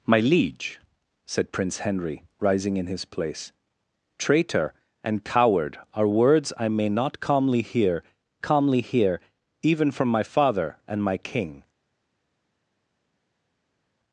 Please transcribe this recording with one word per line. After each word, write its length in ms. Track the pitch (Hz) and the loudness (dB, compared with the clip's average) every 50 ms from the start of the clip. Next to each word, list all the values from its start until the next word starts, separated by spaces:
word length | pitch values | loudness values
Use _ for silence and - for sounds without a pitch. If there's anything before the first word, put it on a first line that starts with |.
| _ | _
"My 140 | - 113 110 | 4 4 4
liege," 600 | 110 127 170 180 110 78 - - - - - - _ _ _ _ _ _ _ _ _ | 4 4 2 2 2 0 -4 -10 -14 -14 -14 -16 _ _ _ _ _ _ _ _ _
said 260 | - - - 90 - | -6 -4 -4 -4 -4
Prince 280 | - - 98 92 - - | -4 -4 -4 -4 -6 -6
Henry, 440 | - 104 98 92 85 80 73 - - - _ _ | -4 -4 -4 -4 -4 -6 -8 -10 -14 -20 _ _
rising 380 | 104 98 98 98 95 101 98 | 0 0 0 0 0 -2 -4
in 100 | 95 90 | -4 -4
his 180 | 92 95 87 - | -6 -8 -8 -10
place, 460 | _ - - 82 78 71 - - - _ _ _ _ _ _ _ _ _ _ _ _ _ | _ -6 -6 -4 -4 -6 -8 -14 -16 _ _ _ _ _ _ _ _ _ _ _ _ _
"traitor 560 | - - - 139 160 170 - - 95 78 73 _ _ _ _ _ _ - | -6 0 2 2 2 2 0 -2 -2 -2 -2 _ _ _ _ _ _ -4
and 200 | 110 107 104 _ | -4 -4 -4 _
coward 560 | - - 120 123 120 101 87 76 73 67 - - _ - | 0 2 4 4 4 4 2 0 -2 -8 -12 -20 _ -4
are 140 | 107 107 | -2 0
words 460 | 104 104 110 120 131 151 160 139 - - | 2 2 4 4 4 4 2 0 -4 -6
I 120 | - 113 110 | -4 -2 -2
may 200 | 110 107 107 104 | 0 0 0 0
not 300 | 104 110 127 147 - - | 0 -2 -2 -4 -6 -6
calmly 420 | - - 143 139 135 135 123 120 | -2 0 0 2 2 2 0 0
hear 420 | 113 - - 120 107 92 87 80 _ _ _ _ _ _ _ _ | -2 -2 0 0 2 2 0 -2 _ _ _ _ _ _ _ _
calmly 400 | - - 151 147 143 143 131 123 | -2 0 2 2 2 2 0 0
hear 400 | 117 - - 123 107 95 87 85 _ _ _ _ _ _ _ _ | -2 0 0 2 2 2 0 -2 _ _ _ _ _ _ _ _
even 300 | - 156 165 151 156 143 | 0 0 2 2 0 -2
from 160 | 131 - 139 | 0 0 0
my 160 | 120 117 110 104 | 2 2 0 0
father 540 | - - 147 143 135 110 95 82 73 - _ _ | 0 2 2 2 2 2 0 -2 -4 -6 _ _
and 160 | - 107 104 104 | -6 -4 -2 0
my 140 | 98 95 | 0 -2
king. 460 | - _ - - 123 95 78 71 69 _ _ _ _ _ _ _ _ _ _ _ _ _ _ _ _ _ _ _ _ _ _ _ _ _ _ _ _ _ _ _ _ _ _ _ _ _ _ _ _ _ _ _ _ _ _ _ _ _ _ | -2 _ -6 -6 -6 -6 -6 -10 -16 _ _ _ _ _ _ _ _ _ _ _ _ _ _ _ _ _ _ _ _ _ _ _ _ _ _ _ _ _ _ _ _ _ _ _ _ _ _ _ _ _ _ _ _ _ _ _ _ _ _